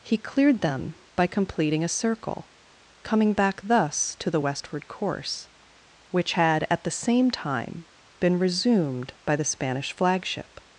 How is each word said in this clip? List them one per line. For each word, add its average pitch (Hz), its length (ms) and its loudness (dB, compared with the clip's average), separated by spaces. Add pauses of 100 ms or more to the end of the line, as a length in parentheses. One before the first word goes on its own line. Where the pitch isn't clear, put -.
He - 160 0
cleared 277 440 2
them 147 340 -2 (200)
by 180 120 2
completing 160 560 0
a 170 120 -2
circle, - 540 -4 (540)
coming 220 300 2
back 196 280 0
thus 196 540 0
to - 140 -4
the 156 100 0
westward 143 500 -4
course, - 640 -6 (600)
which 180 220 0
had 160 380 2
at 170 140 0
the 170 80 -2
same 247 400 2
time 143 560 -6 (320)
been 180 200 2
resumed 180 760 0 (120)
by 151 120 0
the 151 80 -2
Spanish 135 480 -4
flagship. - 680 -2 (180)